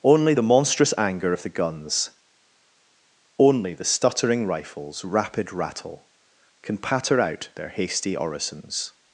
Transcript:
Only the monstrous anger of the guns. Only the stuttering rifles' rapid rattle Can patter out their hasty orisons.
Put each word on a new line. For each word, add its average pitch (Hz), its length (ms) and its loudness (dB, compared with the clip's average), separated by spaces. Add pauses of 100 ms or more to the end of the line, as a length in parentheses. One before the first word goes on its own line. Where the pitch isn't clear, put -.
Only 156 300 6
the 127 140 4
monstrous 135 520 4
anger 92 360 0
of 90 100 -2
the - 80 -10
guns. 80 600 -4 (1300)
Only 120 380 4
the 92 80 -12
stuttering 120 640 0
rifles' 73 560 -8
rapid 101 480 -2
rattle 85 560 -8 (540)
Can 107 160 -6
patter - 420 0
out 82 380 -4
their 80 120 -10
hasty 92 460 -4
orisons. - 800 -8 (180)